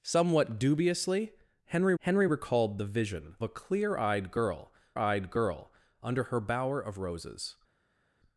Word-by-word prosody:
Somewhat 160 Hz, -10 st, +3 dB
dubiously 175 Hz, -, +2 dB, 0.3 s
Henry 180 Hz, +2 st, +3 dB
Henry 190 Hz, +3 st, +4 dB
recalled 120 Hz, -, +1 dB
the 105 Hz, -, -3 dB
vision 100 Hz, -7 st, -4 dB
a 110 Hz, -, -2 dB
clear 200 Hz, +1 st, -1 dB
eyed 100 Hz, -3 st, 0 dB
girl 115 Hz, +3 st, -2 dB, 0.3 s
eyed 100 Hz, -4 st, 0 dB
girl 115 Hz, +3 st, -1 dB, 0.3 s
under 125 Hz, +2 st, -1 dB
her 125 Hz, -1 st, -1 dB
bower 130 Hz, +5 st, -1 dB
of 105 Hz, -2 st, -9 dB
roses. 85 Hz, -3 st, -7 dB
120 Hz, 130 wpm, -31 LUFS, 105-170 Hz, 0.3 s, Henry